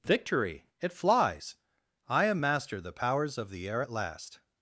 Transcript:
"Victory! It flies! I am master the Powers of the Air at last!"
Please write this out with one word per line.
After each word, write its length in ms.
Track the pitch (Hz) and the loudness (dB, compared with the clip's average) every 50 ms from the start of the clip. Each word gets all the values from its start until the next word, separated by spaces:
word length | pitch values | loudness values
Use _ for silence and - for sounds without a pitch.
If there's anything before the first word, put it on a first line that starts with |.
| _ | _
"Victory! 640 | - 190 247 - - - 135 110 90 80 71 _ _ _ _ | 2 2 2 2 0 0 0 0 0 -4 -8 _ _ _ _
It 100 | - 180 | -6 -6
flies! 640 | 180 - - 185 226 254 185 104 82 73 - - - _ _ _ _ _ _ _ _ _ _ - | -6 0 4 4 6 6 4 2 0 -4 -12 -16 -16 _ _ _ _ _ _ _ _ _ _ 0
I 160 | 123 151 190 | 2 2 4
am 160 | 214 208 170 | 4 2 2
master 400 | 143 143 147 143 139 - 110 98 | 2 2 2 0 -2 -4 -8 -6
the 140 | 82 90 90 | -6 -8 -6
Powers 440 | - 123 123 131 143 151 147 135 | -2 0 0 2 0 0 -2 -4
of 120 | 123 110 95 | -6 -6 -6
the 180 | 98 90 90 | -6 -6 -6
Air 140 | 98 107 120 | -4 -2 -2
at 100 | 135 123 | -4 -2
last!" 500 | 117 110 101 85 80 82 - - - - _ _ _ _ | -4 -4 -4 -4 -6 -10 -16 -16 -18 -20 _ _ _ _